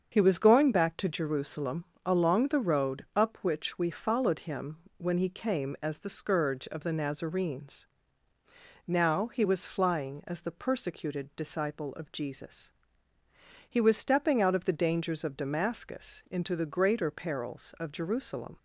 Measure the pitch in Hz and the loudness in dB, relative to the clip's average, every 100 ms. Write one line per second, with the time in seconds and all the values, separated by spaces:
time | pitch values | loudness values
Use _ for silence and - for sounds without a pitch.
0 | _ 214 185 180 214 240 294 190 165 - | _ 4 6 6 8 8 6 4 2 0
1 | 180 147 156 151 143 - 139 160 - _ | -4 -2 -2 -2 -2 -4 -4 -4 -8 _
2 | 180 180 165 196 269 294 196 147 135 135 | 0 4 4 4 2 2 2 2 0 -4
3 | - 202 220 - 185 160 - - 175 - | -4 0 0 0 -2 -2 -6 -4 -4 -2
4 | - 233 247 160 - 135 135 156 - _ | -2 2 0 0 -4 -6 -8 -12 -20 _
5 | 170 180 185 185 226 170 139 143 156 151 | -2 0 -2 -4 -4 -2 -2 -4 -6 -6
6 | 202 - - 185 147 131 - 156 170 160 | -10 -8 0 2 2 -2 -8 -6 -4 -2
7 | 147 147 165 180 180 131 139 - - _ | -2 -4 -4 -2 -4 -6 -12 -18 -20 _
8 | _ _ _ _ _ - - - - 175 | _ _ _ _ _ -20 -20 -18 -2 2
9 | 170 156 233 - 196 185 - - 185 170 | 2 2 -2 0 2 2 -2 0 0 0
10 | 135 139 - 180 170 - - 262 - - | -4 -10 -10 -8 -8 -6 -2 -2 -2 -6
11 | 151 143 139 - 156 - 147 - 143 - | -6 -6 -8 -8 -6 -4 -4 -4 -8 -8
12 | 156 - 143 131 - - - _ _ _ | -10 -6 -6 -8 -14 -16 -18 _ _ _
13 | _ _ _ _ - - - 240 220 214 | _ _ _ _ -20 -20 -4 4 4 4
14 | - 277 311 254 185 185 185 156 165 170 | 2 2 4 4 4 4 0 2 2 2
15 | 165 156 151 135 139 151 202 233 - - | 0 -4 -4 -4 -4 0 0 -2 -10 -12
16 | - - _ 185 170 170 156 185 190 226 | -12 -14 _ -6 -2 -2 -2 2 2 2
17 | 156 - 175 139 117 - - - 160 151 | -2 -4 -6 -4 -6 -8 -14 -10 -8 -6
18 | 165 240 - 131 120 - | -4 -4 -4 -8 -8 -14